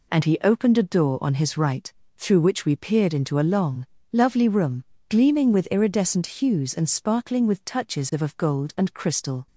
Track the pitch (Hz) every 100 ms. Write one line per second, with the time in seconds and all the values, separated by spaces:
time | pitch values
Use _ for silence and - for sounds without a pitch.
0 | _ 165 156 160 196 226 247 233 185 185
1 | 143 131 147 135 151 156 151 131 - _
2 | - _ - 190 170 - 156 147 - 220
3 | 190 151 135 143 156 202 165 123 127 -
4 | _ 233 247 240 233 202 151 123 - -
5 | _ 214 269 294 262 202 175 196 214 208
6 | 185 180 170 - 269 185 131 - 160 -
7 | - 233 - 254 226 196 - 254 247 147
8 | 135 147 151 - 160 139 147 - 185 -
9 | 170 - - 131 131